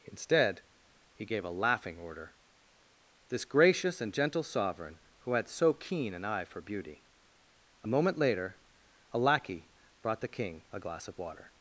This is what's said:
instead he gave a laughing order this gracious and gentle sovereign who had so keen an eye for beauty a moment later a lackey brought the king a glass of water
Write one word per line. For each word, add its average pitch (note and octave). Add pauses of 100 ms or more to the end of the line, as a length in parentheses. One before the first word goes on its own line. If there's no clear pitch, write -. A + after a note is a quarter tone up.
instead B2+ (520)
he A2+
gave G2+
a F2
laughing F#2
order D#2+ (960)
this A#2+
gracious F3
and G#2+
gentle D3
sovereign E2+ (200)
who B2
had A#2
so E3
keen C3+
an F2+
eye G#2
for -
beauty F2 (760)
a G#2+
moment C#3+
later G2+ (560)
a A#2
lackey B2+ (320)
brought A2+
the B2
king E2+ (100)
a G#2
glass E2+
of F2+
water E2 (100)